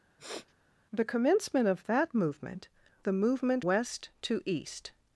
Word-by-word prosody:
The 230 +1 0
commencement 270 - +3
of 190 -2 0
that 255 +6 +1
movement 185 0 -3 0.3
the 200 - -1
movement 255 +5 +1
west 205 +7 0
to - - -2
east. - - -5
230 Hz, 115 wpm, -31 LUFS, 190-255 Hz, 0.3 s, commencement